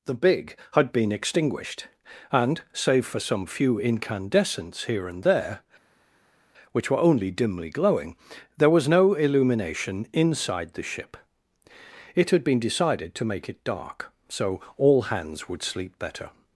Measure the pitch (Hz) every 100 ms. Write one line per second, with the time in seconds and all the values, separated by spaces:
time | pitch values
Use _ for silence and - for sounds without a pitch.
0 | - 123 185 156 78 - - 151 135 120
1 | 107 104 - 180 151 - - - - _
2 | - - - 131 120 165 - - - 131
3 | - 110 - 107 90 - 135 110 120 113
4 | - 104 98 196 196 - 85 - - 107
5 | 90 90 170 180 - 107 _ _ _ _
6 | _ _ _ _ _ _ _ 120 - 135
7 | 170 139 95 90 117 90 82 139 202 165
8 | - - - - - - 151 165 135 170
9 | 190 160 147 139 127 117 85 80 - 95
10 | 110 160 165 156 - 90 82 - - -
11 | - - _ _ _ _ _ - - -
12 | - - 175 180 143 123 113 - 170 110
13 | 82 - 113 95 - - - 92 - -
14 | - _ _ - 101 95 - - 139 135
15 | - 104 78 78 - 90 - - 92 _
16 | 85 - 80 _ _